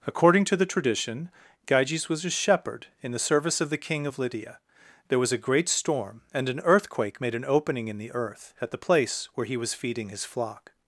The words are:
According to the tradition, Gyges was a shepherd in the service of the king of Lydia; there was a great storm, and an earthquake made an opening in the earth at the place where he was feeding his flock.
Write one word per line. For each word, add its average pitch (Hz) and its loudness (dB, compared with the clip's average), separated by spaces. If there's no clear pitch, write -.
According 180 6
to 190 2
the 185 4
tradition, 135 -4
Gyges 143 2
was 160 -2
a 180 -2
shepherd - 0
in 123 -6
the 120 -4
service 156 2
of 151 -2
the 147 -4
king 147 -4
of 139 -6
Lydia; 120 -6
there 127 4
was 127 2
a 120 0
great 139 2
storm, 113 -2
and 131 -2
an 127 -4
earthquake 170 2
made 120 -2
an 120 -4
opening 139 0
in 107 -8
the 113 -10
earth 117 -6
at 120 -6
the - -8
place - 2
where 123 -2
he 127 -4
was 117 -4
feeding 120 -6
his 101 -10
flock. 107 -8